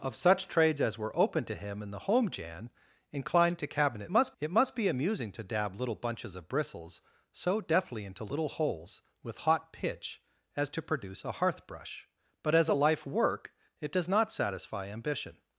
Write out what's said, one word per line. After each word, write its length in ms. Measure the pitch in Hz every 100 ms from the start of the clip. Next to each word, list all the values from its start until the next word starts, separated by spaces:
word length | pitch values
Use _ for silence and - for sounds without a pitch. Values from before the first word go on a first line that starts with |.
Of 140 | 135
such 320 | - 175 190 -
trades 340 | - 160 143
as 160 | 120 107
were 180 | 107
open 300 | 156 214 160
to 80 | 117
him 300 | 98 101 101
in 80 | 104
the 160 | 101 -
Home 220 | 240 214
Jan 420 | - 85 82 120 _ _ _ _
inclined 480 | 147 135 170 170 175
to 80 | 147
cabinet 440 | - 147 110 104
must. 260 | 202 262 _
It 100 | 156
must 260 | 190 262
be 120 | - 202
amusing 440 | 127 165 196 110
to 100 | -
dab 340 | 95 110 104 98
little 180 | 123
bunches 400 | 101 117 117 101
of 140 | 87 82
bristles 540 | 139 147 95 82 - _ _ _
so 300 | - 175 214
deftly 460 | 185 165 - 113 101
into 180 | 95
little 240 | 101 143 156
holes 540 | - 151 85 85 - _ _
with 220 | 123 -
hot 260 | - 160 -
pitch 520 | - 165 90 - - _ _ _ -
as 140 | 143
to 100 | -
produce 440 | - 151 98 95
a 80 | 131
hearth 340 | - 185 - -
brush, 420 | - - - - _ _ _
but 140 | 151
as 120 | 160 156
a 80 |
life 300 | 147 147 156
work 480 | 139 175 190 101 - _ _ _
it 120 | 151
does 160 | 185 165
not 240 | 202 220
satisfy 540 | - 110 95 - 104 98
ambition. 500 | 110 135 143 - 80 _